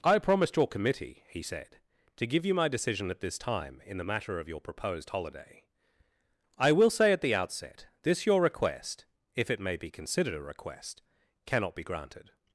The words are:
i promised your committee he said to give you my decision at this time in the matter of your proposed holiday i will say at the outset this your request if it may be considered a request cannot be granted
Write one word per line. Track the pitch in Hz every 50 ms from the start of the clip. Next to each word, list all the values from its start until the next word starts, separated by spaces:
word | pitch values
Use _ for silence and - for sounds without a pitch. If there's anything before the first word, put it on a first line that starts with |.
| -
i | 165 202 214
promised | - - 196 190 175 - -
your | 165 139
committee | - - 101 101 123 135 - - 62 - - _ _
he | - 85
said | 80 - - 76 71 - - _ _ _ _ _ _ _ _
to | - 123
give | 117 135 170 165
you | 196 185
my | 180 165
decision | 151 131 113 - 127 107 95 101 90
at | 92 _
this | - 92 -
time | - - 123 113 95 73 69 65 65 -
in | - 98
the | 92 87
matter | 95 104 107 - - 95 85
of | 78
your | 82 80 76
proposed | _ - 82 - - 101 90 80 76 -
holiday | - 98 85 76 69 69 - - - - _ _ _ _ _ _ _ _ _ _ _ _ _ _ _ _ _ _ _
i | - 127 147
will | 151 180 226 233
say | - - 220 208
at | 190 165
the | - 135 107
outset | 95 92 - - - - - - - - - _ _ _
this | 156 175 - -
your | 214 202 185
request | 175 160 - - 113 85 67 - - - - - _ _ _ _ _ _ _
if | - 113 -
it | 123 98
may | 98 92 87
be | 82 - 80
considered | - - 82 - - 175 180 127 85
a | 76
request | 71 71 73 - - 80 71 - - - - - _ _ _ _ _ _ _ _ _
cannot | - - 120 101 87 -
be | 82 82
granted | - 90 80 71 - - - - - _ _ _ _